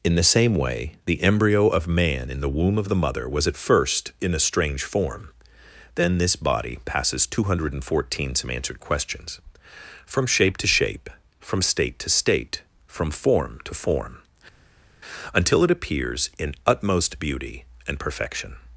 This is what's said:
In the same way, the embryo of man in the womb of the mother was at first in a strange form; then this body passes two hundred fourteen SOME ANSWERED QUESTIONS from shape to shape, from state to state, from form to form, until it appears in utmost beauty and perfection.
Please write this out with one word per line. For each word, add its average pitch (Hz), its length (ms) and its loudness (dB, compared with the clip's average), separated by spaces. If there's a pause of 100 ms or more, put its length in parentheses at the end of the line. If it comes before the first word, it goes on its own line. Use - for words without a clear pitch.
In 85 120 2
the 85 80 4
same 117 320 4
way, 64 400 -2 (100)
the 82 160 0
embryo 104 460 4
of 82 200 2
man 78 440 0
in 67 100 -6
the 69 160 -2
womb 95 220 2
of 101 100 -2
the 98 80 0
mother 65 320 0
was 73 200 0
at - 100 -2
first - 640 2
in 90 120 0
a 80 60 -2
strange 73 460 0
form; - 480 -4 (600)
then 87 240 2
this 87 180 2
body 58 480 -2
passes - 420 -2
two - 160 -2
hundred 78 400 -2
fourteen 71 500 -2
SOME 62 180 -4
ANSWERED - 280 -8
QUESTIONS - 600 -6 (640)
from 131 200 -2
shape 98 300 2
to - 120 -2
shape, - 420 0 (320)
from 95 200 -2
state - 380 -2
to - 100 -8
state, - 540 0 (240)
from 78 240 -4
form 76 540 2
to - 80 -10
form, - 460 -2 (1120)
until 90 320 4
it 170 60 4
appears 64 680 -2
in - 180 -4 (120)
utmost 98 520 2
beauty 67 460 -6 (240)
and 71 100 -6
perfection. - 580 -6 (200)